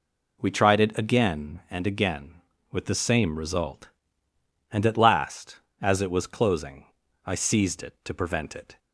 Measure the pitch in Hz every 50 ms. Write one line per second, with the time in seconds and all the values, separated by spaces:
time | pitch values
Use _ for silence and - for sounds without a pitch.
0 | _ _ _ _ _ _ _ _ - 98 - - 113 104 104 104 107 110 - -
1 | 110 110 123 123 120 95 80 73 73 73 80 87 - _ 90 90 87 104 98 104
2 | 104 92 80 71 69 71 82 87 _ _ _ _ _ _ - 92 - - 101 -
3 | - - 120 120 107 82 76 78 80 78 87 90 82 69 - _ - - _ _
4 | _ _ _ _ _ _ _ _ _ _ _ _ _ _ - 107 101 113 110 113
5 | 110 113 101 76 69 - - - - - - - _ _ _ _ 104 101 98 95
6 | 98 90 87 90 - - - - 120 104 90 78 71 69 - - - _ _ _
7 | _ _ _ _ _ 95 95 - - - - 107 101 90 - - - 71 _ _
8 | _ - - - 92 82 85 80 76 - - - - - - _ _ _